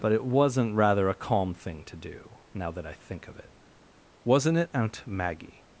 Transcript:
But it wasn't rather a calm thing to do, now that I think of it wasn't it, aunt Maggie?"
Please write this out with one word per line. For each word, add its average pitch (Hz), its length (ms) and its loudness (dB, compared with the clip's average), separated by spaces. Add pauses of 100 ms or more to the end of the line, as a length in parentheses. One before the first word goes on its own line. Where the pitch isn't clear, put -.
But 107 100 2
it 113 140 2
wasn't 127 500 2
rather 101 320 4
a 95 80 0
calm 95 380 0
thing 80 320 -10
to - 100 -16
do, - 460 -16 (120)
now 87 180 -6
that 85 140 -10
I 78 80 -12
think - 360 -14
of - 80 -18
it - 160 -20 (720)
wasn't 139 340 4
it, 170 160 0
aunt 113 340 -2
Maggie?" 90 580 -6 (140)